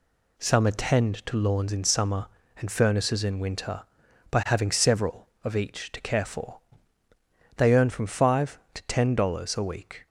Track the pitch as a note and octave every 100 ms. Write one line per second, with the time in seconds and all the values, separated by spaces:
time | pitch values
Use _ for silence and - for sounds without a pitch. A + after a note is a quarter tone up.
0 | _ _ _ _ - A#2 A2 G#2 - C3
1 | A2+ G#2 - A2+ G#2 G2 G2 G2+ F#2+ -
2 | G2+ G2 - _ _ - A2 - A2 G#2
3 | - G#2 G2+ G2 F#2+ F#2+ - F#2+ - _
4 | _ _ _ A#2+ - A2 G2+ - - G#2+
5 | G#2 - _ _ - G#2+ G2+ - - -
6 | - A#2 F#2 - - - _ _ _ _
7 | _ _ _ _ _ - A#2+ B2 B2+ -
8 | G#2 - B2+ C3 C#3+ - _ - - -
9 | B2 A#2+ G2 E2+ F2 - G2 F2 - -
10 | _